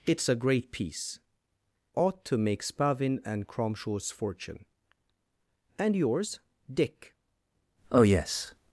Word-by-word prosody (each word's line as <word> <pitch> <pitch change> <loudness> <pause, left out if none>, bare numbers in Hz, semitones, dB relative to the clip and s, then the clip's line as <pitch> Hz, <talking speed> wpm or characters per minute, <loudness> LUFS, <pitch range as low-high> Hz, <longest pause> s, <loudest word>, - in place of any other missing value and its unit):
It's 165 - +2
a 130 - +5
great 130 0 +1
piece, - - -6 0.8
ought 185 +2 +1
to 130 - +1
make 105 -2 0
Spavin 135 -2 0
and 105 -1 -5
Cromshaw's 110 -3 -3
fortune."" - - -8 1.1
And 210 +2 +2
yours, 195 +3 0 0.3
Dick."" - - -2 0.8
Oh, 120 - +9
yes. 95 -7 +3
130 Hz, 110 wpm, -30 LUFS, 105-150 Hz, 1.1 s, Oh